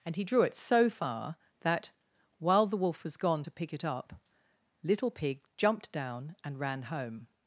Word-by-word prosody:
And 165 Hz, -1 st, -5 dB
he 200 Hz, -, -1 dB
drew 235 Hz, +6 st, +5 dB
it -, -, +2 dB
so 235 Hz, -1 st, +5 dB
far 155 Hz, -, -5 dB, 0.2 s
that, 170 Hz, 0 st, +1 dB, 0.5 s
while 185 Hz, +6 st, +6 dB
the 215 Hz, +1 st, -1 dB
Wolf 185 Hz, -4 st, -1 dB
was 160 Hz, -2 st, -5 dB
gone 165 Hz, -5 st, +1 dB
to 165 Hz, -, -9 dB
pick 165 Hz, -2 st, -7 dB
it 150 Hz, -, -6 dB
up, -, -, -4 dB, 0.7 s
little 210 Hz, +8 st, +2 dB
Pig 140 Hz, -, -4 dB
jumped 210 Hz, 0 st, +2 dB
down 140 Hz, +2 st, -6 dB
and 140 Hz, -2 st, -8 dB
ran 135 Hz, -2 st, -3 dB
home. 120 Hz, -6 st, -7 dB
165 Hz, 185 wpm, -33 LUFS, 140-200 Hz, 0.7 s, while